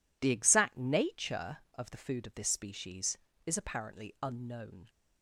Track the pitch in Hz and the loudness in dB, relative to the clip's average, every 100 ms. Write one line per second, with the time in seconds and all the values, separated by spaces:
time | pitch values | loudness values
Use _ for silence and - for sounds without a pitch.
0 | _ _ 135 117 - 220 202 - 127 151 | _ _ 2 4 8 8 6 0 2 4
1 | 330 - - 104 87 147 _ - 123 - | 2 -2 -4 -4 -4 -10 _ -12 -10 -10
2 | - 127 113 113 104 - 104 98 92 92 | -4 -4 -4 -4 -2 -2 -4 -8 -10 -4
3 | - - _ _ - 156 - 123 110 101 | -4 -4 _ _ -4 -4 -4 -6 -6 -10
4 | 107 - 135 120 120 120 107 98 107 _ | -14 -6 -6 -4 -6 -8 -10 -14 -18 _
5 | _ _ | _ _